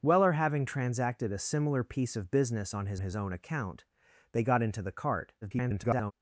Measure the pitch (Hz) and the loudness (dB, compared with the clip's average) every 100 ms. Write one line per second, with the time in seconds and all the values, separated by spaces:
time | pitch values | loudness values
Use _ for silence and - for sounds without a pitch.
0 | 139 180 190 156 156 147 131 139 123 120 | 6 6 6 4 2 2 0 0 -2 0
1 | 123 120 113 98 - 151 147 135 113 - | -2 -2 -4 -2 -2 0 2 0 -2 -2
2 | 123 113 92 139 127 113 98 104 101 95 | -2 -4 0 0 2 -2 -4 -6 -4 -4
3 | 98 104 98 90 - 160 98 - _ _ | -4 -4 -4 -6 -6 -6 -6 -10 _ _
4 | _ _ _ 117 113 123 113 107 95 - | _ _ _ -2 2 2 2 -2 -8 -6
5 | 147 98 - _ 104 120 123 101 123 120 | -2 -2 -4 _ -6 -4 -2 -2 0 0
6 | 104 _ | -2 _